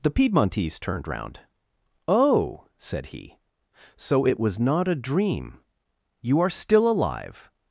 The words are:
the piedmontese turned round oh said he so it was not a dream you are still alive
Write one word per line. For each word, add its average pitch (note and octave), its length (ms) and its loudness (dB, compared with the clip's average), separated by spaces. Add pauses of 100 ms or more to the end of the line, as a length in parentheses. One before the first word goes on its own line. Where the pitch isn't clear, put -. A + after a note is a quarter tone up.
the D3 80 2
piedmontese B2 680 2
turned F2 280 -6
round A1+ 340 -10 (640)
oh F3+ 580 2 (100)
said - 320 -8
he - 300 -16 (580)
so C#3 300 0
it C3 140 2
was G#2+ 180 0
not D3 300 0
a F3+ 80 0
dream C3 640 -2 (640)
you C3 180 2
are F3+ 100 2
still G#3+ 400 2
alive C#2 640 -4 (200)